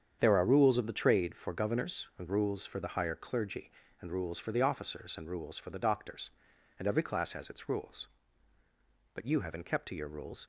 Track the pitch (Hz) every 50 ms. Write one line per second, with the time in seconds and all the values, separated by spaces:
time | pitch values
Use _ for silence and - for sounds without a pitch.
0 | _ _ _ _ - 113 104 92 90 104 131 147 143 131 123 120 107 110 107 -
1 | - 135 117 98 87 85 - - - 95 87 90 107 107 117 120 147 175 - -
2 | - - _ - 90 82 98 104 104 101 101 95 - - - 101 87 92 - 98
3 | 87 85 82 - - - - 120 110 98 - 87 - - _ - - _ _ _
4 | - 87 85 92 90 85 85 - - 113 107 120 127 143 143 - 101 - - -
5 | - - - - 80 80 90 85 78 73 - - - 87 82 95 90 110 107 -
6 | - - - - - - _ _ _ _ _ _ _ _ _ - 92 101 104 151
7 | 156 - 113 87 85 - - 76 73 - - - - - 131 104 - - - -
8 | - _ _ _ _ _ _ _ _ _ _ _ _ _ _ _ _ _ _ _
9 | _ _ _ - - 120 156 143 92 90 80 82 85 - 156 143 - - 98 78
10 | 76 73 76 76 67 80 - - -